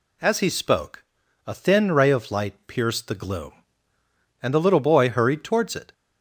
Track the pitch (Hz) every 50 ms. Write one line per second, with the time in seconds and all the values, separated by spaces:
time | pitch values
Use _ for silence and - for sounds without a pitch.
0 | _ _ _ _ 156 190 220 - 202 165 - - - - 127 82 76 - - -
1 | _ _ _ _ _ _ _ _ _ - 110 - - 180 190 208 214 196 165 143
2 | 135 139 139 123 117 - 104 101 104 101 - _ _ - - 131 117 113 113 -
3 | - - 110 95 - 90 101 85 73 65 _ _ _ _ _ _ _ _ _ _
4 | _ _ _ _ _ _ _ _ - 123 135 156 165 196 190 151 123 147 160 143
5 | 123 127 110 123 113 123 151 156 - - 226 233 233 - - - - - _ _
6 | _ _ _ _